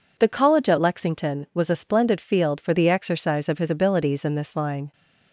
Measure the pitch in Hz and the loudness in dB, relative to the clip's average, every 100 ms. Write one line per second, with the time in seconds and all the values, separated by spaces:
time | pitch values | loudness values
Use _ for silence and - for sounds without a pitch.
0 | _ _ 220 - 277 311 262 156 170 - | _ _ 0 2 4 4 4 2 2 0
1 | 170 160 156 143 147 175 170 165 - 214 | -4 -4 -4 -6 -6 -4 -2 -2 0 0
2 | 233 190 - 190 156 147 - 170 165 185 | 2 -2 0 0 2 -2 -2 2 2 2
3 | - 170 175 147 147 151 160 151 190 185 | -2 -4 -2 -2 -2 -4 -2 0 0 2
4 | 147 139 156 147 147 156 147 143 143 _ | 0 -2 -2 -4 -4 -6 -4 -6 -10 _
5 | _ _ _ | _ _ _